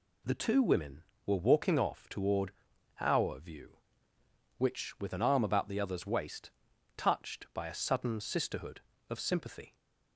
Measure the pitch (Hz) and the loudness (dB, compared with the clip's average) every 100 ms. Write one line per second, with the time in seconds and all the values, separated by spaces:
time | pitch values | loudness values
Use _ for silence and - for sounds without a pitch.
0 | _ _ - 127 - 269 220 110 73 73 | _ _ -4 -2 2 4 4 2 2 -12
1 | - _ - 98 95 151 - 151 95 - | -18 _ 0 2 6 6 6 2 2 -2
2 | - - 98 101 95 _ _ _ _ - | -10 -2 0 2 0 _ _ _ _ -4
3 | 143 139 92 69 82 78 62 - _ _ | 0 2 0 -4 -10 -14 -14 -20 _ _
4 | _ _ _ _ _ _ 127 - - - | _ _ _ _ _ _ -2 -2 -12 -8
5 | 98 90 120 139 104 101 - 98 98 90 | -6 0 2 4 4 2 0 -2 -2 -2
6 | 101 110 78 - - _ _ _ _ - | -2 -2 -2 -12 -16 _ _ _ _ -2
7 | 202 - - - - - 82 - - 131 | 0 0 -4 -14 -10 -8 -6 -6 -2 0
8 | 123 110 - 170 - - - - _ _ | 0 -4 -4 -4 -4 -6 -8 -12 _ _
9 | _ 113 - 180 - - - _ _ _ | _ -6 -2 -2 -4 -12 -16 _ _ _
10 | _ | _